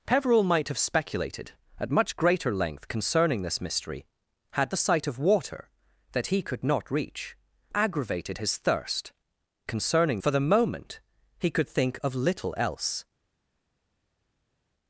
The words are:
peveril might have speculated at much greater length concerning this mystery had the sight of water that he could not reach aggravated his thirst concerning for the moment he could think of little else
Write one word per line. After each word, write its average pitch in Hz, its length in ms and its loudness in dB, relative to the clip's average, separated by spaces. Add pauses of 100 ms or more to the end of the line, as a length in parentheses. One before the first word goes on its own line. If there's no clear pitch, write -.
peveril 240 380 4
might 170 240 4
have 131 100 -4
speculated 82 720 -2 (280)
at 117 120 -2
much - 240 2
greater 170 380 2
length 85 340 -2
concerning 139 540 0
this 90 200 -4
mystery 80 440 -6 (460)
had 135 220 0
the 190 60 -4
sight 165 320 0
of 123 100 -6
water 175 520 0 (420)
that - 160 -2
he 190 140 2
could - 220 -6
not 131 260 0
reach - 460 -4 (400)
aggravated 135 600 -2
his - 200 -4
thirst - 560 -2 (520)
concerning 139 540 0
for 147 120 0
the 139 100 0
moment 156 600 0 (380)
he 170 120 0
could - 180 -2
think 127 320 0
of 131 140 -2
little 131 420 -2
else - 480 -4 (1800)